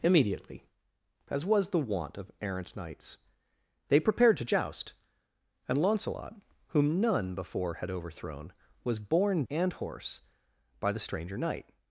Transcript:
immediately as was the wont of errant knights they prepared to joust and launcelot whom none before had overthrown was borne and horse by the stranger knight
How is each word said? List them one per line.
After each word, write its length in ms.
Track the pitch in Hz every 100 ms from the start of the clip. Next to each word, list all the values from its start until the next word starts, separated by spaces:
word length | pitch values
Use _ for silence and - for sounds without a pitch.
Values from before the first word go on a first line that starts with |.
immediately 640 | 180 180 107 87 - - _ _ _ _ _ _ -
as 180 | 135
was 240 | 170 208 185
the 100 | 175
wont 380 | 113 95 73 -
of 140 | 92 _
errant 340 | 101 92 90
knights 440 | 101 85 73 - - _ _ _ _ _ _ _
they 100 | 147
prepared 360 | 160 208 240 190
to 80 |
joust 480 | 120 196 90 - - - _ _ _ _ _ _ -
and 100 | 135
launcelot 640 | 180 214 - - - - _ _ _
whom 300 | 151 147 170
none 360 | 226 147 92
before 400 | 92 87 98 90
had 160 | 82 92
overthrown 600 | 92 82 - 87 73 82 - _ _
was 140 | 123 107
borne 460 | 104 165 202 185 127
and 240 | 151 180
horse 480 | - 87 62 - - _ _ _ _ _ _
by 140 | 101
the 60 | 104
stranger 380 | - 90 85 101
knight 300 | 160 73 - _ _